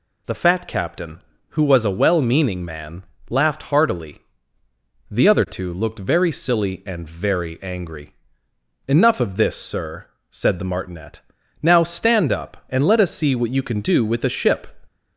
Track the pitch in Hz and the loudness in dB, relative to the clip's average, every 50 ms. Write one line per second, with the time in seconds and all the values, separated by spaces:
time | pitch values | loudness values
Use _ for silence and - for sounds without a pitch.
0 | _ _ _ _ _ - 113 - - 170 185 175 - - - 110 87 82 - - | _ _ _ _ _ -8 -6 0 2 2 2 2 -4 -4 -4 -4 -4 -4 -6 -10
1 | 85 80 80 87 _ _ _ _ _ _ - 151 151 143 139 123 107 107 92 101 | -10 -10 -10 -16 _ _ _ _ _ _ 0 0 4 4 4 4 4 0 0 2
2 | 131 156 175 165 131 117 120 156 156 113 92 90 90 85 80 78 78 78 82 85 | 2 2 4 2 2 2 2 2 2 0 -2 -4 -6 -8 -8 -10 -10 -10 -12 -12
3 | - - _ _ - - 117 131 147 156 - - - - 143 143 156 135 98 87 | -14 -18 _ _ -10 -4 0 0 0 0 -2 -4 -6 0 2 2 2 2 0 -4
4 | 80 76 73 - _ _ _ _ _ _ _ _ _ _ _ _ _ _ _ _ | -6 -12 -14 -18 _ _ _ _ _ _ _ _ _ _ _ _ _ _ _ _
5 | _ - 101 107 143 196 208 139 98 - - - 92 90 85 90 107 110 - - | _ -4 2 4 6 6 6 4 2 0 -2 -6 -4 -4 -2 -2 -2 -2 -2 -4
6 | 95 95 147 175 185 175 143 - - - 123 110 104 95 95 - _ 101 90 85 | -2 0 0 2 2 0 -2 -4 -2 0 0 0 0 0 -2 -4 _ -8 -8 -6
7 | 82 78 80 85 92 101 95 90 87 82 82 - - 92 90 90 87 82 80 73 | -8 -10 -8 -4 -2 0 0 0 -2 -6 -8 -10 -8 -8 -6 -6 -6 -8 -8 -12
8 | 73 73 _ _ _ _ _ _ _ _ _ _ _ _ _ _ _ - 135 160 | -14 -16 _ _ _ _ _ _ _ _ _ _ _ _ _ _ _ 2 4 6
9 | 214 233 226 - 127 98 92 98 107 - - - - - - 95 85 78 80 87 | 6 4 4 2 -2 -2 2 0 0 0 0 -4 -6 -4 -6 -6 -6 -6 -10 -12
10 | - _ _ _ _ _ - - - 110 95 90 95 92 90 92 - - 87 82 | -16 _ _ _ _ _ -10 0 0 0 0 0 -4 -2 -2 -4 -4 -6 -10 -12
11 | 73 73 - - _ _ _ _ _ _ _ _ - 160 175 170 165 - - - | -12 -16 -18 -20 _ _ _ _ _ _ _ _ 2 4 4 4 4 2 -2 -2
12 | - 226 233 220 180 123 101 85 73 - - - _ - 131 131 139 175 220 226 | 0 2 2 2 2 2 0 -2 -2 -10 -14 -20 _ -4 0 2 4 4 4 4
13 | 196 - - - 156 143 131 120 120 117 131 135 131 - 113 104 101 180 190 143 | 2 0 0 0 0 0 2 0 0 0 0 -2 -2 0 -4 -2 0 2 2 2
14 | 113 107 117 117 - 127 - - - 220 - - - - - - - _ _ _ | 2 2 0 0 0 -4 -4 -4 -4 -4 -4 -4 -6 -18 -18 -18 -20 _ _ _
15 | _ _ _ | _ _ _